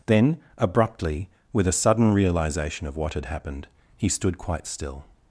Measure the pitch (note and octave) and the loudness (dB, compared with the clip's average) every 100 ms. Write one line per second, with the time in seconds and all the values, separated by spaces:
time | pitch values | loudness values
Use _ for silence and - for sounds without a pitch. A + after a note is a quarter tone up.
0 | - G#2+ C3 E3 _ - A2 A#2 A2 - | 4 4 4 0 _ -4 0 2 0 -2
1 | E2 D2+ G2 _ _ G#2+ F2+ - A2+ G#2+ | -6 -6 -10 _ _ 0 2 2 2 4
2 | A2+ G2+ F#2+ E2+ D#2 C#2+ D2+ - D2+ D2 | 4 4 2 2 -2 -4 -6 -8 -10 -6
3 | D#2 D2+ C#2 D2+ D#2 C#2 - _ _ _ | -6 -6 -8 -10 -8 -12 -14 _ _ _
4 | G2+ - G2 F2 - D#2 - - D2 C2+ | -4 0 -2 -4 -6 -6 -8 -10 -10 -12
5 | - _ _ | -18 _ _